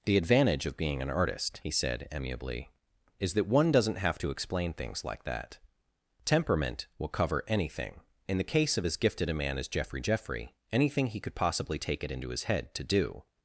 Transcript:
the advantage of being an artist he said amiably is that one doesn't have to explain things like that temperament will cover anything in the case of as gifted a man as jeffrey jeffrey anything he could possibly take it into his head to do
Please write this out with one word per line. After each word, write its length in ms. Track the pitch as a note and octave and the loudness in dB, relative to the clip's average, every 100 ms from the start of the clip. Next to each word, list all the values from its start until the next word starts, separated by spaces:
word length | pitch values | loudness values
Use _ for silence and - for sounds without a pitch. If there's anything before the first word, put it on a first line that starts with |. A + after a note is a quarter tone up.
the 120 | - G2 | 4 2
advantage 480 | E2+ B2 C3 C#2+ | 6 6 6 2
of 120 | D#2+ - | -2 -2
being 260 | D#2+ C#2 | -2 -2
an 80 | C2+ | -2
artist 480 | C#2+ F2 - - - | 0 0 0 -8 -6
he 80 | D#2+ | -4
said 380 | - B1+ A#1+ C#2 | -2 -2 -4 -6
amiably 600 | D2 C2 B1 C2 A#1+ C2+ _ _ _ _ _ | -6 -6 -6 -6 -6 -8 _ _ _ _ _
is 160 | F#2+ | 0
that 100 | G#2 | 0
one 260 | F#2+ C3 D#3+ | 4 4 6
doesn't 260 | C#3 G#2+ F#2 | 6 4 0
have 220 | F#2 D#2+ | -2 0
to 100 | D#2+ | -4
explain 420 | C2+ - F2+ F2 | -4 -4 -2 -2
things 320 | D#2+ A#1+ G#1 | -4 -8 -6
like 200 | A#1+ G#1+ | -8 -8
that 340 | - A#1+ - - - _ _ _ _ _ | -6 -6 -8 -16 -20 _ _ _ _ _
temperament 640 | - D3+ E3 E2+ C2 A#1 - _ | 2 2 4 2 2 -4 -14 _
will 120 | D2+ | -6
cover 340 | - E2 D2+ - | 0 0 0 0
anything 520 | A2 D#2 - A1 - _ _ - | 0 0 -4 -8 -10 _ _ -4
in 120 | F#2+ | -2
the 120 | F#2+ | 2
case 280 | D#3 D#3 - | 0 2 0
of 100 | |
as 100 | E2+ | -2
gifted 320 | - G#2+ - D#2+ | 0 0 0 -2
a 60 | |
man 240 | D#2 C#2 C2+ | 0 -2 -2
as 100 | C2 | -2
jeffrey 340 | - - C2+ | -4 -4 -4
jeffrey 520 | C2 A2 - A#1+ A1+ _ _ | 0 -2 -2 -8 -8 _ _
anything 360 | A#2 C#3+ C#3 B2+ | 2 2 2 -2
he 140 | G#2 | -2
could 140 | - | -8
possibly 440 | - F2 - - D2+ | 0 0 0 -2 -2
take 260 | - C#2+ | -2 -4
it 80 | C#2+ | -4
into 160 | C2 B1+ | -6 -6
his 160 | B1 | -6
head 300 | - F#2 - | -2 -2 -2
to 100 | - | -10
do 400 | C2+ G2 B1+ - _ _ | 2 2 2 -4 _ _